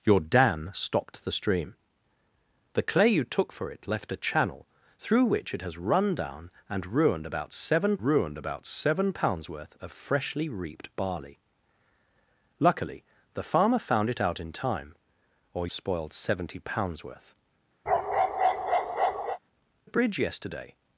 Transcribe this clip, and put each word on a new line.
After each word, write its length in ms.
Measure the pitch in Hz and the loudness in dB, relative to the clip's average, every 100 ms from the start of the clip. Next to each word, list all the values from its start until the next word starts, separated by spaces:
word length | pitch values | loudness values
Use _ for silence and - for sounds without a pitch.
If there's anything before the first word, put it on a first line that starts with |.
Your 160 | - 98 | 8 6
dam 520 | 80 120 131 80 80 | 6 6 6 2 -6
stopped 520 | - - 110 - - | -6 -2 -2 -2 -10
the 60 | - | -6
stream; 440 | - - 90 78 - _ _ _ _ _ _ _ _ _ | -2 2 0 0 -12 _ _ _ _ _ _ _ _ _
the 80 | - | -2
clay 260 | - - 226 | 0 4 4
you 160 | 190 | 4
took 300 | 120 - 190 | 2 0 -2
for 160 | - 82 | -4 -8
it 180 | 71 - | -8 -4
left 240 | 107 - | -4 -4
a 60 | 95 | -6
channel 480 | - 156 123 67 - _ _ _ | 0 2 0 -2 -18 _ _ _
through 280 | - 233 | 2 4
which 280 | 247 - - | 6 2 0
it 80 | 87 | -6
has 160 | 87 82 | -6 -4
run 380 | 90 170 202 | 2 2 2
down 340 | 156 76 71 87 - _ | 0 -4 -8 -16 -20 _
and 240 | 98 92 | -6 -2
ruined 360 | 120 156 82 78 | 2 4 2 -2
about 260 | 80 76 | -6 -4
seven 440 | - - 165 202 208 | -6 0 2 2 0
ruined 380 | 113 147 82 73 | 2 2 0 -4
about 280 | 73 71 - | -6 -6 -6
seven 460 | - 147 160 196 | -2 0 2 0
pounds' 360 | 185 139 85 - | 2 0 0 -4
worth 340 | 76 76 _ | -10 -10 _
of 100 | 87 | -16
freshly 580 | - - 139 - 151 160 | -14 -2 -2 -2 -4 -4
reaped 440 | 104 87 - - | -4 -6 -8 -12
barley. 460 | - 95 87 69 71 _ _ _ _ _ _ _ _ _ _ _ _ | -4 -2 -4 -8 -18 _ _ _ _ _ _ _ _ _ _ _ _
Luckily 420 | 135 - 76 65 _ _ _ | 2 4 -6 -8 _ _ _
the 100 | - | -10
farmer 360 | - 156 208 247 | 0 4 4 2
found 320 | - 110 107 | 2 2 2
it 100 | 120 | 0
out 200 | 92 85 | -2 -2
in 120 | 82 | -8
time 420 | - 131 90 71 _ _ _ _ _ _ | -4 -4 -4 -6 _ _ _ _ _ _
or 120 | 87 87 | -4 -4
spoiled 440 | - - 87 76 | -4 -4 -4 -4
seventy 440 | - - 92 85 85 | -6 -2 -2 -4 -8
pounds' 460 | - - 95 82 | -6 -2 -2 -4
worth. 320 | 65 - - _ _ _ _ _ - - - - - - - - - - - - - - - - _ _ _ _ | -12 -16 -20 _ _ _ _ _ -2 0 0 0 0 2 2 2 0 0 0 0 0 0 -6 -8 _ _ _ _
A 40 | - | -4
bridge 300 | - 240 190 | -2 0 0
yesterday. 560 | 92 - 92 73 62 _ _ | -2 -2 -8 -10 -12 _ _